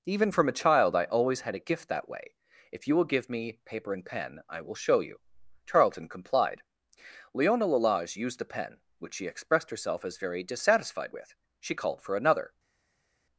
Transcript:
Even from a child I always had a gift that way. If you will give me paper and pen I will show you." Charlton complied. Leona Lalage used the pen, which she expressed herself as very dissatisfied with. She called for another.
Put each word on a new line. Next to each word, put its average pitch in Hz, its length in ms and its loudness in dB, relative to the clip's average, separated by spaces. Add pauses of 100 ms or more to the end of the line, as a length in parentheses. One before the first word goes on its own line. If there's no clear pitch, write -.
Even 202 260 2
from 156 180 4
a 123 40 -2
child 120 420 4
I 87 100 4
always 127 360 2
had 107 140 -6
a 95 40 -8
gift - 300 -6
that - 200 -4
way. - 260 -12 (360)
If - 160 -10
you 147 80 4
will 175 80 6
give 135 260 -2
me 117 360 -8
paper 104 280 -6
and 92 120 -8
pen 73 340 -8 (100)
I 82 120 -10
will 95 140 -10
show 135 240 4
you." 60 200 -8 (460)
Charlton 98 440 2
complied. 92 540 -2 (720)
Leona 214 320 2
Lalage 110 500 2
used 117 240 -6
the - 60 -4
pen, 82 340 -8 (200)
which - 160 -12
she 95 120 -6
expressed - 420 -2
herself 90 340 -6
as 90 140 -8
very 90 260 -6
dissatisfied 123 680 0
with. - 240 -14 (260)
She - 140 -8
called - 300 -4
for 98 140 -2
another. 135 380 2 (840)